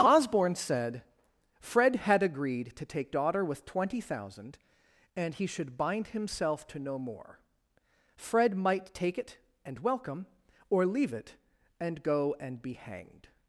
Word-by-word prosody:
Osborne 220 - +7
said 120 -9 -2 0.6
Fred 250 +2 +5
had 200 -4 +5
agreed 130 -8 -2
to 150 - -9
take 145 -4 -6
daughter 170 +7 +2
with 140 -4 -4
twenty 195 +6 -2
thousand, 105 - -9 0.6
and 170 -3 -2
he 195 - -2
should 150 -8 -6
bind 215 +1 0
himself 175 -9 -2
to 150 - -11
no 135 -1 -5
more. 130 -1 -10 0.8
"Fred 230 -3 +3
might 190 0 +1
take 180 0 -2
it, 250 - -7 0.3
and - - -10
welcome, 195 - -2 0.4
or 185 -2 +5
leave 260 +9 +1
it, - - -10 0.4
and 170 -3 -5
go 145 -2 +2
and 130 -3 -9
be 130 -1 -7
hanged." - - -15
175 Hz, 145 wpm, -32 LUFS, 140-200 Hz, 0.8 s, Osborne